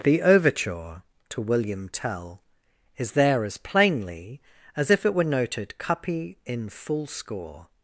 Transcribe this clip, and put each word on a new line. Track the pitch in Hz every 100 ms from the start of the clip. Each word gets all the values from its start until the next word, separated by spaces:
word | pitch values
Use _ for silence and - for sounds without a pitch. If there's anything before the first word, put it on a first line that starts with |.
The | 143 165
Overture | 175 196 160 - 107 85 82 85 _ _ _
to | -
William | 107 120 104 95 95
Tell | - 123 92 87 92 _ _ _ _ _ -
is | 120
there | 147 143 131
as | 104 -
plainly | - 190 202 139 92 82 92 135 _ _ -
as | - 143
if | 202
it | 214
were | 185
noted | 160 135 120 - 101 -
cuppy | - 170 - 165 170 - -
in | 120 107
full | - - 151 147
score. | - - 104 80 73 85 _